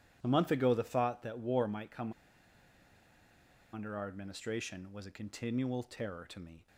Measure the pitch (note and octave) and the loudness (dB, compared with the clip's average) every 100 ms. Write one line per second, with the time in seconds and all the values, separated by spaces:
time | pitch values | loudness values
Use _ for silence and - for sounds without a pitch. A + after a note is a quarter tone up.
0 | _ - A#2+ C#3+ F3 C#3+ B2+ A2+ A2 C3 | _ -4 4 4 6 4 6 6 4 2
1 | A#2+ A#2 A2+ A#2+ A#2 B2+ A2+ G#2 A2 - | 2 0 -8 -4 2 4 4 0 -6 -6
2 | A2+ - - _ - - - - - - | -6 -6 -16 _ -20 -20 -20 -20 -20 -20
3 | _ - - - _ - - A2 G#2+ G#2 | _ -20 -20 -20 _ -20 -12 -10 -6 -4
4 | G2 F#2+ G2 F#2+ A2+ A2+ - F#2 F#2+ G2+ | -4 -6 -10 -6 -2 -2 -2 -8 -10 -10
5 | G2+ - G#2+ - A#2 B2 C3 B2 - - | -12 -10 -10 -4 0 2 2 -2 -4 -4
6 | A2+ F2 E2+ G#2 E2 E2 - | -4 -4 -10 -12 -12 -16 -20